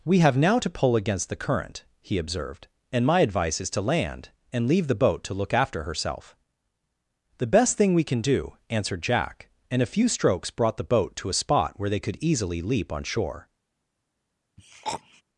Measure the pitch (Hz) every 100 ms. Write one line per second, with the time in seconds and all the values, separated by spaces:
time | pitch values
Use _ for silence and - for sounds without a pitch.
0 | 151 185 156 127 165 240 180 - 131 117
1 | 101 95 - - - 113 - - _ _
2 | - 95 80 85 67 69 - _ _ 123
3 | 127 180 135 95 85 - 95 - 101 165
4 | 87 65 - _ _ 123 117 180 151 107
5 | 120 82 - 95 98 117 131 95 78 78
6 | 82 67 - _ _ _ _ _ _ _
7 | _ _ _ _ 120 202 247 - 202 175
8 | 151 120 117 113 69 _ _ 110 98 92
9 | 82 120 73 - - _ _ 123 123 196
10 | 240 - 139 90 - - 113 - - 120
11 | 87 - 98 90 - 143 78 - 101 104
12 | - 90 160 143 92 85 87 127 80 76
13 | 71 - 82 73 - _ _ _ _ _
14 | _ _ _ _ _ _ _ - - -
15 | _ _ _